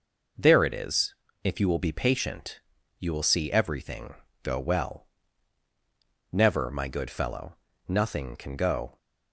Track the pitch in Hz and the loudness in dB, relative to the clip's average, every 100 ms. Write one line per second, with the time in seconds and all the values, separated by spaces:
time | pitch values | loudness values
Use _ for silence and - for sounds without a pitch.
0 | _ _ _ - 151 151 76 55 50 - | _ _ _ 4 8 8 6 0 -4 -2
1 | - _ _ _ 95 - 95 82 82 - | -2 _ _ _ -4 2 2 2 0 0
2 | 123 131 - 90 - - _ _ _ _ | 0 0 -4 -8 -12 -16 _ _ _ _
3 | 85 78 - 90 76 110 107 71 - - | -4 -2 0 0 2 0 0 -4 -6 -10
4 | 78 - _ _ 69 65 67 87 64 - | -12 -16 _ _ -4 -2 0 0 -2 -10
5 | _ _ _ _ _ _ _ _ _ _ | _ _ _ _ _ _ _ _ _ _
6 | _ _ _ 92 110 76 64 71 69 71 | _ _ _ 2 4 2 -4 -4 -4 -4
7 | 62 - 64 50 - - _ _ - 95 | -6 -4 -6 -6 -12 -18 _ _ -2 -2
8 | 113 80 65 58 - 69 90 67 60 _ | 0 -4 -6 -10 -10 -2 -2 -2 -6 _
9 | _ _ _ | _ _ _